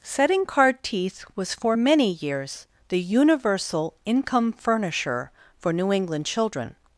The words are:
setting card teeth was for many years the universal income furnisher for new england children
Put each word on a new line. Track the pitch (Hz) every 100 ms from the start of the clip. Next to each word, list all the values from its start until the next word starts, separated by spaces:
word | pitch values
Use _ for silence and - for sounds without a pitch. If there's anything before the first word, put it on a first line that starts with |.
setting | - - 285 381
card | 381 - 262 254
teeth | - 196 185 - -
was | - 185
for | - 233
many | 226 247 311 226
years | 170 147 139 135 - - _ _
the | 185
universal | 180 226 294 311 220 190 - 165 160 _
income | - 247 - 247 233
furnisher | - - 226 190 - 147 123 131 _ _ _
for | 180
new | 170 190
england | 196 180 151
children | 151 - 220 147 113 - _